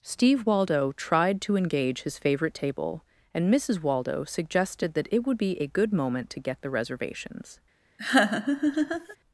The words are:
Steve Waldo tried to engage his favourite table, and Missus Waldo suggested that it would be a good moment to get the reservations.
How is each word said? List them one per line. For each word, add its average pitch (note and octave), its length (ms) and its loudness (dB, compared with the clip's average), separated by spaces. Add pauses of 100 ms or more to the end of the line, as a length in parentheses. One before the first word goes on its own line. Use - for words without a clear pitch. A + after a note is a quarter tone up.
Steve B3 440 2
Waldo E3+ 480 2
tried F3+ 480 2
to G3+ 160 0
engage C#3+ 460 0
his - 140 -6
favourite C#3+ 360 0
table, D3 500 -4 (300)
and E3+ 160 2
Missus A3+ 320 2
Waldo C#3 420 0
suggested F3+ 720 -2
that D3+ 180 -2
it A#3 140 2
would C4 120 0
be F#3+ 240 0
a C#3+ 60 -2
good G#3 260 2
moment B2+ 380 0
to - 100 -10
get B2+ 200 -6
the C#3 80 -8
reservations. - 920 -6 (1700)